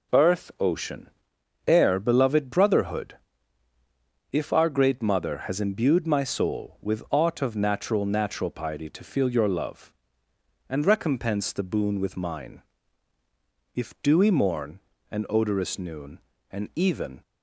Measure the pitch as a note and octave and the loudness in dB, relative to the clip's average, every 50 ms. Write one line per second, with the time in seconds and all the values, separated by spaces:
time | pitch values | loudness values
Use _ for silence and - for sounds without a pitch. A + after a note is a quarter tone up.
0 | _ _ - C3+ D3+ E3+ F3+ F3 - - - _ G#2 F#2 E2+ E2 - - D2 G#1+ | _ _ 4 4 6 6 4 0 -4 -20 -6 _ 0 0 0 -2 -6 -8 -10 -12
1 | G1+ - _ _ _ _ _ _ _ _ _ _ _ - D#3+ F3 D3 G#2 F#2 G2 | -12 -20 _ _ _ _ _ _ _ _ _ _ _ 2 4 4 6 4 2 2
2 | G#2 A#2+ A#2+ B2+ C3 C3 C#3 D#3 C#3 B2+ A#2+ F3 G3 G#3 G3+ C3+ F#2 F2 - C#2+ | 2 2 4 4 4 4 2 0 -2 0 2 2 2 4 4 0 0 0 -6 -8
3 | - - - _ _ _ _ _ _ _ _ _ _ _ _ _ _ _ _ _ | -8 -10 -16 _ _ _ _ _ _ _ _ _ _ _ _ _ _ _ _ _
4 | _ _ _ _ _ _ - D3+ D3+ - - D#3+ E3 E3 C#3 C3+ C3+ C3+ C3 C3 | _ _ _ _ _ _ -4 -4 -2 0 2 2 2 2 2 4 4 4 2 2
5 | A2+ G#2 G2 F#2 E2 D#2+ D2 C#2 - - F#2+ G2 G#2+ G2+ G2 G2+ A#2 C3+ D#3 F3+ | 0 0 0 0 0 -2 -4 -6 -6 -6 -4 -2 -2 -4 -2 0 2 4 2 2
6 | D3+ D#3+ D3+ C#3 C#3 - - - F#2 E2 C#2 A#1+ A1 - - _ - G2+ A2 A2 | 2 0 0 0 -2 -4 -2 -2 0 -2 -2 -4 -8 -12 -18 _ -4 -4 -4 -4
7 | - - - C#3+ E3 E3+ - - C#3+ A#2+ G#2+ G#2+ G2+ G#2 G2+ G2 - - A2+ G#2 | -2 -2 0 2 2 0 -2 -2 -6 -4 -2 -2 0 0 0 -2 -2 -2 -2 0
8 | G#2 G2+ G2+ G#2+ G#2+ G2 - - G2 E2+ - - E2 D#2 D#2 D2+ D#2 D2+ - - | 0 0 0 0 -2 -2 -4 -4 -6 -6 -4 -6 -6 -6 -6 -8 -10 -12 -12 -14
9 | - - - C3+ C3 B2+ A#2+ A#2+ G#2+ G#2 F#2 E2 C#2+ A1 - - - - _ _ | -18 -6 -2 0 0 2 2 2 2 2 0 -2 -4 -6 -8 -14 -20 -20 _ _
10 | _ _ _ _ _ _ _ _ _ _ _ _ _ _ B2+ C#3+ D3 F#3 G#3+ G#3+ | _ _ _ _ _ _ _ _ _ _ _ _ _ _ -4 0 2 2 0 2
11 | - E3 C#3 A#2+ - A#2 G#2+ G2+ G2 - - - F#2+ F2+ G#2 G#2+ G#2 G#2 G2+ G2 | 0 -2 -2 0 0 -2 0 0 -2 -4 -4 -6 -4 -2 0 0 0 0 0 0
12 | F#2+ F#2+ - F#2 F2+ F2 D#2+ D2 C2 A1+ - - _ _ _ _ _ _ _ _ | -2 -4 -4 -4 -6 -6 -6 -8 -10 -14 -16 -20 _ _ _ _ _ _ _ _
13 | _ _ _ _ _ _ _ _ _ _ _ _ _ _ _ B2+ A#2+ - - _ | _ _ _ _ _ _ _ _ _ _ _ _ _ _ _ -6 -6 -6 -10 _
14 | - C#3+ D3+ E3+ G3 A3 F#3+ C#3 G#2 F#2+ E2+ D#2 C#2+ C#2+ F2 G2 _ _ _ _ | 2 2 4 6 4 4 4 4 2 2 0 -2 -6 -10 -12 -18 _ _ _ _
15 | _ _ - G#2+ G#2+ - G#2 A2 A2 G#2+ G2+ G2 F2+ - - - F#2 F2 D#2+ D2+ | _ _ -6 -6 -4 0 0 0 2 2 0 0 0 -2 -4 -6 -6 -8 -8 -10
16 | C#2+ C#2+ D2 - _ _ _ _ _ _ - G2+ G#2 - _ D#3+ F#3 F#3+ C#3+ F#2+ | -10 -12 -14 -18 _ _ _ _ _ _ -8 -8 -8 -6 _ 0 0 0 0 -2
17 | D#2+ C2+ C2 - _ _ _ _ | -6 -8 -8 -16 _ _ _ _